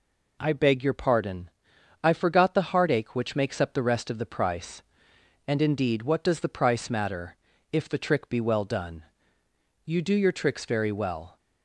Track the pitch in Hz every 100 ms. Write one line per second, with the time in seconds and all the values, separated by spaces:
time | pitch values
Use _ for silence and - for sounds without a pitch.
0 | _ _ _ _ 151 147 147 131 139 123
1 | 139 117 101 92 87 _ _ _ _ _
2 | 160 165 180 180 185 - 170 185 175 117
3 | - 123 120 143 139 - 143 147 120 120
4 | - 113 117 - 95 87 - - _ _
5 | _ _ _ _ - 143 151 139 127 110
6 | 120 160 185 165 156 - 127 120 - 113
7 | 101 90 87 _ _ _ _ 156 - 143
8 | - 147 - 120 113 107 104 110 85 82
9 | - _ _ _ _ _ _ _ - 170
10 | 165 202 190 - 147 - - 113 107 101
11 | 95 80 87 _ _ _